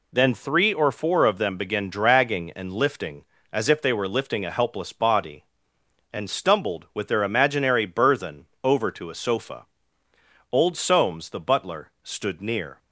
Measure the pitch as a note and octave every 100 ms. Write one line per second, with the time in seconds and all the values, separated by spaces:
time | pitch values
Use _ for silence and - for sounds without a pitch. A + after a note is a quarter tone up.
0 | _ A#2+ C3 A#2+ - D#3 G#3+ D#3 D3 -
1 | D#3+ F3 B2 F#2+ G#2 F#2+ F#2+ G#2 G2 F#2+
2 | A2 C3 A#2+ F#2+ E2 - F#2 F#2+ C#3 -
3 | F2 C#2+ _ _ _ A2 A2 D3+ C3+ A2
4 | G2 A2+ C3+ A2 F2 E2 A#2+ G2+ E2+ -
5 | A2+ G#2+ E2+ D2 _ _ _ _ _ _
6 | _ G#2+ G2+ - F#3 G#3 A2+ E2 - G#2
7 | G2+ A2 G2+ A2+ C#3+ C#3+ C3+ B2 G2+ G2
8 | C3 B2+ F2+ D2 _ _ C3 C3+ G#2+ -
9 | E2+ E2 B2 A2+ - B1 _ _ _ _
10 | _ _ _ _ _ B2+ F3 F3 - F3+
11 | A2 E2 - G2+ E2 C3+ F#2 D#2+ D2 _
12 | - - G#2+ E2 G#2 A2+ D2+ C2 _